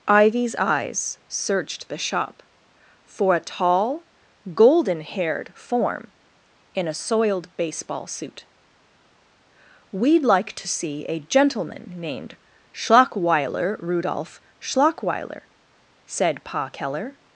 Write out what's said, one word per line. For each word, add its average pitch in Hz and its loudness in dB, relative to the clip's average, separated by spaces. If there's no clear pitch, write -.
Ivy's 220 4
eyes - -4
searched - -4
the 151 -10
shop - -6
for 190 2
a 165 0
tall, 196 0
golden 220 6
haired 165 -6
form - -2
in 175 -4
a 156 -4
soiled 208 -2
baseball 156 -6
suit. - -12
"We'd 285 4
like 202 4
to - -12
see 147 -6
a 165 -4
gentleman 240 0
named 143 -10
Schlachweiler 170 2
Rudolph 170 -4
Schlachweiler," 262 -2
said 160 -2
Pa 139 -6
Keller. 160 -8